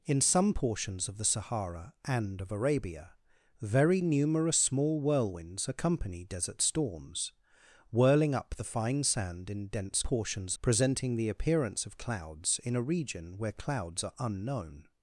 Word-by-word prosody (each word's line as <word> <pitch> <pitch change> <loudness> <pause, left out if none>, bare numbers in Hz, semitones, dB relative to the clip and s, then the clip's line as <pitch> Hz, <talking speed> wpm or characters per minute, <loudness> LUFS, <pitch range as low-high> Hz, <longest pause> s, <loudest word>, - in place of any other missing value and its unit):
In 145 -4 +1
some 185 +8 +6
portions 100 - -2
of 105 - -11
the 110 - -5
Sahara 100 - -1
and 105 -8 -3
of 95 - -10
Arabia, 105 - -2 0.4
very 140 - +4
numerous 160 0 +3
small 150 +4 +4
whirlwinds 100 - -1
accompany 130 - -3
desert 90 -1 -5
storms, 110 - 0 0.6
whirling 140 +5 +6
up 125 - -4
the 120 - -8
fine 120 +6 -2
sand 90 -7 0
in 100 -1 -7
dense 100 -2 -1
portions, 100 -7 -2
presenting 130 0 +2
the 115 -1 -1
appearance 145 - 0
of 100 - -15
clouds 85 -8 -2
in 120 0 -2
a 120 - +1
region 105 - -4
where 110 -2 -4
clouds 100 - -4
are - - -8
unknown. 100 - -6
115 Hz, 145 wpm, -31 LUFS, 95-140 Hz, 0.6 s, some